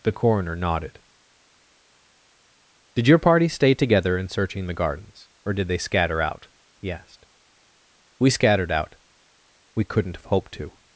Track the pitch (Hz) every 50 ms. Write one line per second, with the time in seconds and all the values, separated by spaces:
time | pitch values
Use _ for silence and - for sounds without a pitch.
0 | - 110 101 - - 117 110 101 90 82 82 85 90 87 82 80 78 - _ -
1 | _ _ _ _ _ _ _ _ _ _ _ _ _ _ _ _ _ _ _ _
2 | _ _ _ _ _ _ _ _ _ _ _ _ _ _ _ _ _ _ _ 123
3 | 117 127 160 165 - 175 165 170 170 165 - - 143 135 135 - 143 120 107 98
4 | 85 92 90 90 92 92 - - 98 90 - 95 92 87 85 85 85 78 71 76
5 | 107 - _ - - _ _ _ _ 104 101 98 95 87 90 87 - - - 95
6 | 87 82 82 82 80 76 - - - - _ _ _ _ _ _ - 95 87 78
7 | - _ - _ _ _ _ _ _ _ _ _ _ _ _ _ _ _ _ _
8 | _ _ _ _ 127 135 127 - - 110 104 98 90 80 82 78 - - - _
9 | _ _ _ _ _ _ _ _ _ _ _ _ _ _ _ 113 104 _ - 113
10 | 90 92 82 - - - 101 98 - - - - 76 69 _ _ _ _ _